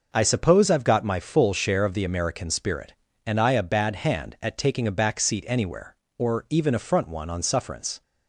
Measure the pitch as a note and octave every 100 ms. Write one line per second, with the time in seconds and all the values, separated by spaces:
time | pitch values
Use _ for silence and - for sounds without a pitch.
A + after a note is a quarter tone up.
0 | _ A2+ A2 A#2+ D#3 F#3 G3 D#3 B2 A2
1 | G#2 F#2 - D#3+ G#2+ F#2 - G2 G2+ F#2+
2 | F2+ F2+ E2+ - E2 - G#2 D2+ - _
3 | _ _ - G#2+ A#2 B2+ F2+ G#2+ G#2+ G#2
4 | D#3+ F2+ A1+ - A2+ - C#3 C3 A2+ F#2
5 | G#2+ - - G#2 - B2 F#2 A#1 - _
6 | _ - A#2+ A2+ - D#3 D3+ A#2 - F3+
7 | D#2+ D#2+ D#2 F2 F2 C3 - A#1+ - -
8 | _ _